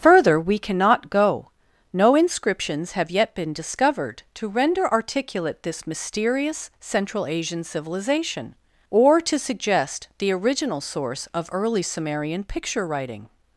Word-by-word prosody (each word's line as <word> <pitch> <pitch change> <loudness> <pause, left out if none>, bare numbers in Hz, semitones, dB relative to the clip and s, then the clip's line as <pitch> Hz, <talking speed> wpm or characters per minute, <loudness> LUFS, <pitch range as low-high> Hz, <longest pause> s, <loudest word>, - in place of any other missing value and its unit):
Further 330 - +9
we 195 +6 0
cannot 195 -1 +2
go. 200 -2 +2 0.4
No 215 +9 +6
inscriptions 180 - 0
have 175 -3 -2
yet 215 +4 +1
been 165 -4 -5
discovered 255 - -1
to 220 - -6
render 315 - +2
articulate 225 - -2
this 160 -2 -7
mysterious 245 - -2
Central 205 -3 -2
Asian 165 +2 -4
civilization, 190 - -3 0.4
or 275 +10 +7
to 315 -3 0
suggest 205 - -1
the 200 0 +1
original 240 - 0
source 140 -3 -5
of 170 0 -4
early 205 +2 -1
Sumerian 155 +2 -4
picture 245 - -4
writing. 130 -8 -7
195 Hz, 130 wpm, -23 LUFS, 165-255 Hz, 0.4 s, Further